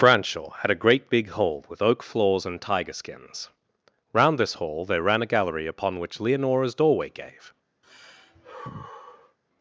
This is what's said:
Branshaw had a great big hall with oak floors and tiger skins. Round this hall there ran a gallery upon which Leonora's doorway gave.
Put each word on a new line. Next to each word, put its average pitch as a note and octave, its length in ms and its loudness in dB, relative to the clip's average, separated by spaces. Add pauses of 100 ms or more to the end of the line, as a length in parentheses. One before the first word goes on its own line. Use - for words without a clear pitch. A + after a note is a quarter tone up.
Branshaw G2 600 4
had G2+ 100 0
a E2+ 100 0
great A#2+ 300 4
big A2+ 220 0
hall D#2+ 360 -2
with E2+ 160 -8
oak A#2 220 2
floors G2 420 0
and F2 140 -8
tiger F2 320 -2
skins. - 560 -16 (640)
Round C#3 260 4
this G#2+ 140 0
hall D#2+ 320 -6
there F2+ 180 0
ran G#2+ 200 2
a A2 40 -4
gallery E2+ 400 -2
upon F#2 320 -4
which E2+ 220 -8
Leonora's C3 560 0
doorway A#2+ 340 2
gave. - 420 -18 (2000)